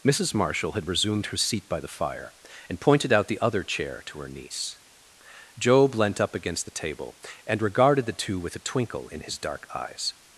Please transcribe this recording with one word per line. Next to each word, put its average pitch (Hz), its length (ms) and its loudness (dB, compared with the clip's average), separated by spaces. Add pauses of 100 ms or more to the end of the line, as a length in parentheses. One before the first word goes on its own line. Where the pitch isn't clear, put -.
Missus 143 300 2
Marshall 82 380 0
had 78 160 -4
resumed 104 400 0
her 98 100 -6
seat - 320 -2
by 85 100 -2
the 69 80 -10
fire, 67 460 -6 (360)
and 90 100 -6
pointed 143 320 6
out 104 160 6
the 107 120 -2
other 104 260 0
chair 69 400 -6
to - 140 -12
her 69 100 -10
niece. - 500 -10 (760)
Job 127 360 6
leant 104 280 2
up 101 140 0
against 87 280 -4
the - 80 -12
table, 69 460 -8 (280)
and 110 160 0
regarded 127 440 4
the 113 80 -4
two - 260 -4
with 85 160 -6
a - 100 -12
twinkle - 440 -4
in 76 120 -10
his - 180 -10
dark 73 340 -6
eyes. - 400 -8 (240)